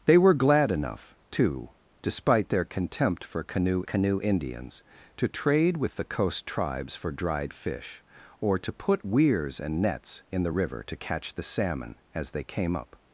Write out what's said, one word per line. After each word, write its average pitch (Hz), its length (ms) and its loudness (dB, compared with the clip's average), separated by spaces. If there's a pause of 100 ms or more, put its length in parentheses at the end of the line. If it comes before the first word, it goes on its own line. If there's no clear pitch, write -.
They 160 120 8
were 185 160 8
glad 139 380 6
enough, 69 440 -4 (140)
too, 69 400 0 (320)
despite - 480 2
their 90 160 2
contempt 92 580 -2
for 82 200 -6
canoe 92 400 0
canoe 98 380 0
Indians, 65 640 -4 (340)
to 123 100 0
trade 160 500 0
with 131 200 -4
the - 80 -4
coast - 400 -2
tribes 67 500 -6
for 87 160 -6
dried 73 420 -4
fish, - 500 -10 (360)
or 98 200 0
to - 120 -6
put - 340 -2
weirs 98 540 2
and 78 220 -2
nets - 500 -4
in 92 120 0
the 85 80 0
river 80 380 -2
to - 100 -8
catch - 380 -6
the 82 80 -6
salmon 71 520 -4 (180)
as 78 180 -6
they 73 120 -6
came 90 320 -2
up. - 220 -8 (160)